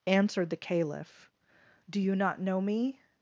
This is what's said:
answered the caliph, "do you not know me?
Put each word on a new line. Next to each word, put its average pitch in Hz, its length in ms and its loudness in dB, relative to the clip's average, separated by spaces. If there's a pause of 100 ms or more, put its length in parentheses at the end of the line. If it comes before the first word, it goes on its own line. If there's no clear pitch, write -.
answered 190 420 2
the 160 80 -4
caliph, 156 720 -4 (600)
"do 196 120 -2
you 190 140 2
not 190 260 0
know 190 200 0
me? 226 400 -2 (220)